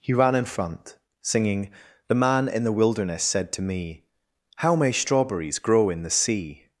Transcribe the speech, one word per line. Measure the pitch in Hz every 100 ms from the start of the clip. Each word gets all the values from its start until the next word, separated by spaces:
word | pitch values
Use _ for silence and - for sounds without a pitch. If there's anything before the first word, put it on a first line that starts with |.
He | -
ran | 123 131
in | 127
front, | 117 - 87 82 - - _ _
singing | - 113 107 101 98 - - _ _
"The |
man | 120 127 131 131
in | 113
the | 117
wilderness | 107 110 107 95 85
said | - 98 92
to | -
me, | 95 92 85 82 _ _ _ _ _
How | - 160
may | 170 135
strawberries | 120 - 135 131 95 78 -
grow | - 110 104
in | 82
the | 82
sea?' | - - 107 78 73 _ _